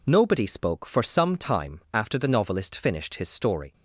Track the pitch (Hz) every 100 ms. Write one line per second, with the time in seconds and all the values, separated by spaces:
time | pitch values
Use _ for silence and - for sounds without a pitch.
0 | - 170 208 156 101 - 87 82 - 127
1 | - - 170 180 - 101 71 80 _ 110
2 | 113 135 139 123 101 95 95 - - 82
3 | - - 92 - 120 85 69 _